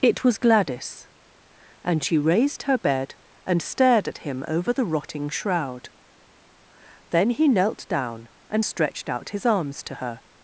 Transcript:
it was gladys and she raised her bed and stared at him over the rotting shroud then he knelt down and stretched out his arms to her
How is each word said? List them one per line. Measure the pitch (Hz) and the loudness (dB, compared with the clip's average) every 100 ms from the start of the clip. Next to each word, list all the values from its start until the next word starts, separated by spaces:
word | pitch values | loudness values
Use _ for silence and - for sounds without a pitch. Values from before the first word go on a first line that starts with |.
it | 254 196 | 4 4
was | 254 214 | 2 4
gladys | 240 220 190 123 - - - _ _ _ _ _ - - | 4 4 2 -4 -10 -14 -20 _ _ _ _ _ -20 -8
and | - 160 | -2 0
she | - 156 | 2 2
raised | 151 185 285 - | 4 4 2 -2
her | - 254 | -2 2
bed | 151 135 135 - _ - | 2 0 -2 -10 _ -14
and | - 175 | -2 -2
stared | - - 262 233 180 | -2 2 4 4 2
at | - | -6
him | 151 127 - | -6 -6 -2
over | 160 180 | -2 0
the | 247 | -2
rotting | 208 156 - 151 147 | 0 -2 -4 -6 -6
shroud | - 208 180 139 123 - _ _ _ _ _ _ _ _ - - - _ | -4 -2 -2 -2 -8 -14 _ _ _ _ _ _ _ _ -20 -20 -20 _
then | 170 214 | 2 2
he | 240 311 | 2 4
knelt | 208 196 - - | 4 2 -2 -4
down | 160 123 113 117 _ _ | -4 -4 -8 -14 _ _
and | 220 | -2
stretched | 220 - 151 - - | -2 -2 -2 -2 -6
out | 123 - | -6 -6
his | 202 240 | -2 0
arms | 202 143 139 | 0 -2 -8
to | - | -12
her | 135 127 117 _ _ | -8 -8 -8 _ _